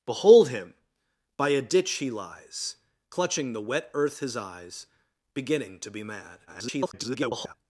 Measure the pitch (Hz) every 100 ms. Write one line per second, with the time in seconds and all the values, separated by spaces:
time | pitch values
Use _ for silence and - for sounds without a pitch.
0 | - - 196 233 147 113 87 - _ _
1 | _ _ _ - 143 139 127 185 185 -
2 | 135 107 90 80 - - - - _ _
3 | _ - 175 165 131 113 107 143 - 143
4 | 147 - 139 117 98 90 87 - - _
5 | _ _ _ - 131 151 98 95 110 104
6 | 107 104 80 90 - 90 113 143 135 95
7 | 113 127 131 117 - -